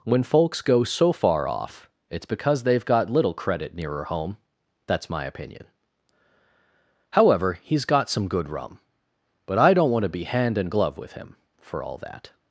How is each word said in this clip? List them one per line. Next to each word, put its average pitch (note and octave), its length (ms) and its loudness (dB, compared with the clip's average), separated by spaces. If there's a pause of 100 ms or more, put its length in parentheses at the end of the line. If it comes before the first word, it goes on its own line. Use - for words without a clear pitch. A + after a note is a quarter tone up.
When B2 200 2
folks D#3+ 400 2
go B2 200 4
so E3+ 300 2
far D#2+ 340 0
off, - 400 -8 (220)
it's E2+ 160 -8
because C3 380 -2
they've B2 220 0
got A2+ 260 2
little A2+ 240 0
credit D#2+ 400 -4
nearer D2 300 -6
home, E2+ 320 -6 (500)
that's - 240 -2
my D2+ 140 -6
opinion. - 400 -12 (1500)
However, F#2 500 4
he's D3+ 240 -2
got C#3 240 2
some G#2 180 -2
good E2+ 220 -2
rum; D2 300 -10 (680)
but F#2+ 140 0
I E3+ 160 6
don't D#3+ 160 4
want A#2 100 2
to F2+ 160 -2
be F2 60 -6
hand A#2+ 340 0
and F2+ 140 -2
glove E2+ 260 0
with - 160 -12
him, - 220 -16 (240)
for - 240 -8
all C2+ 160 -10
that." - 320 -16 (180)